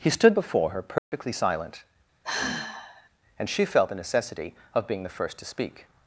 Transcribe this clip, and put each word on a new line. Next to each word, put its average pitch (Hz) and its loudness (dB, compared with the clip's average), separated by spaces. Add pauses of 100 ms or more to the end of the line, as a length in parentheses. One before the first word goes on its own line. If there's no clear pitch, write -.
He - 2
stood 214 8
before 104 2
her 95 -6
perfectly - -6
silent, 82 -2 (1600)
and - -2
she - 2
felt 107 4
the - -8
necessity 87 -4 (180)
of 110 0
being 95 -4
the 92 -10
first - -6
to - -16
speak. - -8 (180)